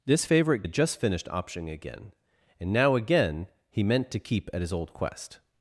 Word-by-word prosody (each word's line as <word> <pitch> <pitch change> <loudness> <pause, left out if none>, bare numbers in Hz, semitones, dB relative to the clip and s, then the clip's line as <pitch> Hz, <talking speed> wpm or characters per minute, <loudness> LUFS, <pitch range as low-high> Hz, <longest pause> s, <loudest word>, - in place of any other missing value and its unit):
This 150 +3 +4
favourite 160 -7 +4
had 85 -3 -7
just 150 - +1
finished 95 -8 -1
optioning 90 -2 -7
again, 80 - -13 0.5
and 90 +3 -4
now 130 +5 +5
again 100 - +2 0.2
he 110 - -1
meant 125 +5 +1
to 110 - -3
keep 105 -1 -4
at 90 - -4
his 90 0 -5
old 85 -3 -5
quest. - - -8
105 Hz, 195 wpm, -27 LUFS, 85-135 Hz, 0.5 s, now